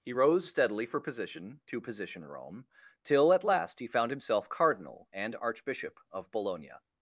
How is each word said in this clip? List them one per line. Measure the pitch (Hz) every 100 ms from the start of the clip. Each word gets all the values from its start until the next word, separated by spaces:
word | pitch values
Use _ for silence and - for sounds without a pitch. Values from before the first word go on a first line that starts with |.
He | -
rose | 123 139 175 185
steadily | - 120 107
for | 117 147
position | 147 120 90 82 95 147 -
to | 123
position | - 104 90 90
Rome | 73 69 65 104 131 _ - _
till | - 139 156
at | 185
last | 208 90 85 -
he | 120
found | 123 117
himself | 139 - 107 -
cardinal | - 160 107 76 - _
and | 98 107 120
Archbishop | 117 110 - - 76 _ _
of | 95 92
Bologna. | 110 98 87 67 65 _ _